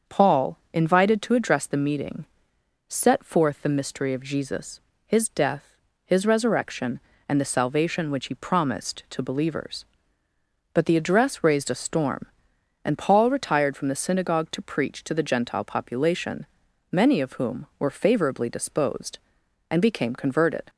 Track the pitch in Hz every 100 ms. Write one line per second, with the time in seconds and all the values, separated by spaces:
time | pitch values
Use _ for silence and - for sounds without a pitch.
0 | _ - 196 147 135 170 _ 165 160 180
1 | 202 220 - 240 220 147 - 143 143 143
2 | - - 156 _ _ _ _ _ _ -
3 | 240 269 - 175 156 143 151 139 135 -
4 | 135 131 135 143 135 95 - - _ _
5 | _ 220 226 - 139 143 _ _ _ _
6 | _ 185 208 220 233 156 - - 127 135
7 | _ _ - 143 139 - 127 151 170 -
8 | 156 139 - 131 - 180 143 107 - -
9 | _ - 131 131 160 127 - - - _
10 | _ _ _ _ _ _ _ - 160 165
11 | 156 196 269 - 165 143 - - - 170
12 | 139 - - _ _ _ _ _ - 151
13 | - 202 240 269 - 147 143 135 139 135
14 | - 190 180 165 160 - - - 139 -
15 | - 160 151 123 120 98 104 123 - 120
16 | 160 175 - 87 - _ _ _ _ 165
17 | 254 214 131 - 120 101 143 _ 143 -
18 | 180 240 147 123 120 - - - 131 -
19 | - - _ _ _ _ _ 165 226 -
20 | 117 127 139 143 165 - -